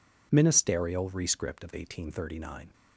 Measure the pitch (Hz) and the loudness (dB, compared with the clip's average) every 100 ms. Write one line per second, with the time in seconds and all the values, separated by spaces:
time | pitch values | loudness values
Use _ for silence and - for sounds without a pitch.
0 | _ _ _ 147 160 147 - 87 85 90 | _ _ _ 6 6 4 2 0 0 -2
1 | 92 92 90 - 73 - 85 82 82 - | -4 -4 -4 -2 -6 -8 -12 -10 -10 -10
2 | 78 76 80 80 78 73 - _ _ | -8 -6 -8 -8 -10 -12 -16 _ _